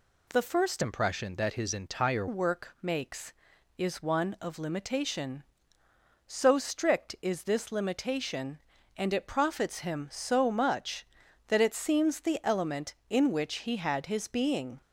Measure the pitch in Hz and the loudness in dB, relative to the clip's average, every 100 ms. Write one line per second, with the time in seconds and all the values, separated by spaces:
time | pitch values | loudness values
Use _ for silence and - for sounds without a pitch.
0 | _ _ _ 247 247 339 381 - 131 - | _ _ _ -2 2 2 2 0 -4 2
1 | 104 - 101 92 107 120 107 101 92 - | 0 0 -6 -2 -2 0 -4 -4 -6 0
2 | 127 123 98 196 175 175 - _ 180 160 | 2 2 -2 0 0 0 -8 _ -2 -2
3 | 135 - - _ _ _ _ - 185 - | -4 -12 -14 _ _ _ _ -4 -4 -2
4 | 156 160 180 202 170 160 156 180 - 269 | 0 2 0 -4 -8 -6 -4 -4 -2 -2
5 | 285 - 139 135 - _ _ _ _ _ | -2 -4 -6 -8 -14 _ _ _ _ _
6 | _ _ _ - 262 277 - - 330 226 | _ _ _ 4 6 6 0 0 2 2
7 | - - 185 175 - 220 - 214 196 180 | 0 -6 -4 -2 0 -2 0 -2 -2 -2
8 | - 269 - 135 131 151 _ _ _ - | -4 -4 -4 -4 -6 -8 _ _ _ -4
9 | 196 196 - 277 302 - 208 - 175 151 | 0 0 -2 0 0 0 -4 -2 -4 -4
10 | 143 - - 247 254 208 262 131 - - | -6 -10 0 2 4 2 2 0 -4 -10
11 | - _ - _ _ 214 220 - - 302 | -12 _ -20 _ _ 4 4 2 2 4
12 | 311 - - 311 - 208 165 143 151 - | 4 2 -2 0 0 0 0 -2 -6 -14
13 | _ 240 285 156 151 - 233 233 165 139 | _ 2 4 2 -2 -4 -4 -2 0 -2
14 | 143 214 - 240 269 226 127 123 _ | -2 -4 -2 -2 0 0 -4 -10 _